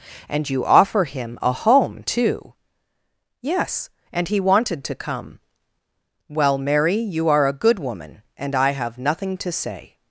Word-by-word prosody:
And 150 0 -3
you 135 -2 -1
offer 195 0 +6
him 125 -5 -8
a 125 - +2
home, 240 - +3
too?"" 240 -1 -1 0.9
Yes, 330 +9 -2 0.2
and 175 -1 -2
he 205 0 0
wanted 190 - +2
to - - -4
come."" - - -8 0.9
Well, 145 -2 +2
Mary, 150 +6 +2
you 185 -8 -2
are 150 -2 +4
a 135 - 0
good 225 +10 +2
woman, 105 - -9
and 140 0 -5
I 135 +1 +3
have 120 -4 -5
nothing 165 +9 -2
to 180 - -5
say. - - -6
150 Hz, 155 wpm, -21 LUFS, 135-195 Hz, 0.9 s, offer